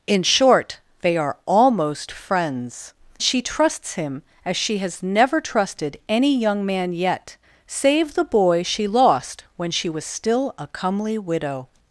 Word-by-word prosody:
In 200 -3 +2
short, 255 +7 +5 0.2
they 175 -2 +2
are 145 -4 -2
almost 185 - +3
friends, 140 -11 -4 0.3
she 255 -2 +3
trusts 310 +5 -1
him 145 -5 -6 0.2
as 180 0 -2
she 215 -3 0
has 185 -2 -6
never 235 - +3
trusted 195 - -3
any 265 +6 +3
young 205 -3 0
man 185 -2 -2
yet, 180 +1 -3 0.3
save 295 +2 +1
the 350 - +1
boy 180 - +2
she 210 +3 -1
lost 250 +5 +2
when 170 -1 -6
she 175 +3 -1
was 155 -2 -7
still 245 +4 -2
a 145 -1 -11
comely 210 +4 -3
widow. 150 -9 -5
195 Hz, 150 wpm, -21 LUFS, 170-235 Hz, 0.3 s, short